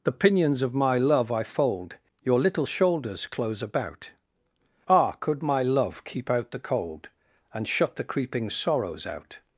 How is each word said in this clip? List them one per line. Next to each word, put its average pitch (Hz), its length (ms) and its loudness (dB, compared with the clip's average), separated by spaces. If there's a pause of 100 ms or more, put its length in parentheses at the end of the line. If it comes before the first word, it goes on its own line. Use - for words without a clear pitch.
The 143 80 2
pinions 160 520 4
of 123 100 -2
my 131 240 2
love 127 340 2
I 113 120 0
fold 101 540 -2 (260)
Your 123 160 4
little 160 260 0
shoulders 139 640 0
close 110 340 -4
about: 110 500 -6 (760)
Ah 156 240 6
could 147 320 -2
my 139 180 2
love 127 440 0
keep 127 260 -6
out 120 200 -2
the 127 80 -10
cold 85 500 -4 (440)
And 110 140 -4
shut - 300 0
the 120 80 -6
creeping 127 440 -4
sorrows 101 560 -2
out! 78 340 -10 (180)